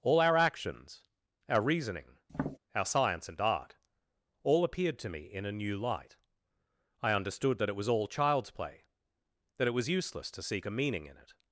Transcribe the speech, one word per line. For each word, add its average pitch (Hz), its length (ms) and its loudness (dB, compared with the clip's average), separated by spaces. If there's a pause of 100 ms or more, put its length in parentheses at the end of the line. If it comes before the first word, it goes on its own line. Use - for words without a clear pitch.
All 147 160 6
our 165 160 6
actions, 92 680 0 (440)
our 117 140 4
reasoning, 107 560 -2 (560)
our 98 120 0
science 110 420 0
and 80 140 -12
art, 101 340 0 (640)
all 160 220 4
appeared 170 360 -2
to 101 100 -8
me 78 160 -8
in 98 180 -8
a 101 80 -4
new 104 240 -2
light. 101 400 -6 (880)
I 110 100 2
understood 101 460 0
that 104 100 0
it 101 80 -4
was 101 140 -2
all 107 180 2
child's 143 420 0
play, - 340 -10 (760)
that 123 100 2
it 120 60 0
was 123 160 -2
useless - 420 -4
to 95 100 -12
seek 101 240 -4
a 101 60 -6
meaning 110 360 -4
in 69 100 -18
it. - 180 -20 (180)